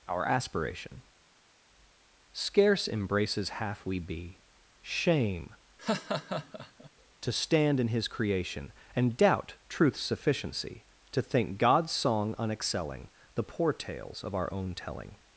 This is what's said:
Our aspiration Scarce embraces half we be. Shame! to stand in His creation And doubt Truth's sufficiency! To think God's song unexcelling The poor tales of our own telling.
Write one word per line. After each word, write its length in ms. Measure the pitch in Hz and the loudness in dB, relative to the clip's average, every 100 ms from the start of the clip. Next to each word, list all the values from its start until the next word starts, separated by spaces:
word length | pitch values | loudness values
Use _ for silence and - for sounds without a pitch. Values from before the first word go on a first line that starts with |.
| - | -4
Our 180 | 90 90 | -2 2
aspiration 760 | 131 - 90 71 - - - - _ _ _ _ _ _ _ _ _ _ _ _ | 0 0 -4 -4 -6 -12 -16 -20 _ _ _ _ _ _ _ _ _ _ _ _
Scarce 540 | - - - 202 196 - | -8 2 6 6 4 2
embraces 640 | 110 98 101 104 - 92 | -2 2 2 2 0 -4
half 360 | - 107 104 | -4 -4 -4
we 140 | 95 92 | -4 -4
be. 420 | 82 82 85 - _ _ _ _ | -4 -8 -8 -14 _ _ _ _
Shame! 760 | - - - 156 110 90 - - _ _ - 214 - 175 - 175 - - - - - _ - _ | -8 -2 2 4 2 -2 -8 -16 _ _ -4 -4 -2 -6 -4 -8 -8 -16 -16 -20 -20 _ -20 _
to 100 | - | -4
stand 480 | - - 160 151 139 | -4 2 4 6 4
in 100 | 117 | 2
His 180 | 117 107 | 0 -2
creation 680 | - 107 95 92 - 71 - - | -2 0 0 -2 -8 -12 -16 -4
And 240 | - 123 113 | 2 2 6
doubt 380 | 202 120 - - _ | 4 4 -2 -18 _
Truth's 340 | - 139 - | 4 4 4
sufficiency! 840 | - 107 - - - - - - _ _ _ | -4 0 0 0 -4 -8 -8 -12 _ _ _
To 100 | - | -4
think 360 | - 131 82 98 | 2 0 0 2
God's 340 | 120 147 165 | 4 4 2
song 420 | - 135 110 104 110 | -2 0 2 0 -2
unexcelling 720 | 113 107 - 98 78 65 - _ - | -4 -2 -2 -2 -4 -8 -12 _ -8
The 100 | - | -6
poor 280 | 110 - 165 | -6 0 0
tales 520 | - - 71 50 - | 0 -6 -8 -10 -8
of 100 | - | -4
our 180 | 95 87 | -2 -2
own 220 | 98 92 | -2 -4
telling. 440 | 90 - 65 50 104 _ | -6 -8 -10 -12 -16 _